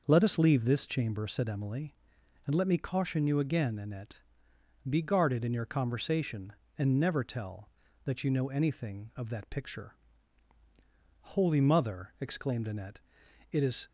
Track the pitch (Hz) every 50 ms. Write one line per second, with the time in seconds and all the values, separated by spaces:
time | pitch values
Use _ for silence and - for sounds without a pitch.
0 | _ - 147 170 196 208 - - 160 160 151 123 110 120 139 143 - - - 135
1 | 120 113 107 104 107 101 - - 123 110 104 101 104 101 110 135 151 143 _ _
2 | _ _ _ _ _ _ _ _ _ - 143 175 190 190 180 165 - - 180 185
3 | 185 - - 160 147 147 147 143 143 135 165 170 151 120 107 104 101 104 101 95
4 | 101 _ - - _ _ _ _ _ _ _ _ _ _ _ _ _ 135 131 165
5 | 160 - 196 190 170 143 127 117 117 117 120 117 113 - - 139 127 120 117 110
6 | - - 160 160 147 - - 101 92 101 - _ _ _ _ - 143 139 131 139
7 | 160 185 165 143 120 - - 127 101 92 92 98 107 _ _ _ _ _ _ _
8 | _ 139 131 - - 135 131 131 127 135 135 139 160 160 131 - - 107 98 101
9 | 104 113 _ - 123 107 117 104 - _ - 127 - - - 110 104 - _ _
10 | _ _ _ _ _ _ _ _ _ _ _ _ _ _ _ - _ _ _ _
11 | _ _ _ _ _ - - 196 190 175 156 143 139 139 156 170 127 113 95 90
12 | 90 - _ _ 135 - - - - 139 123 117 110 110 107 107 95 95 - -
13 | _ _ _ _ _ - _ _ - _ - 151 139 131 120 - - _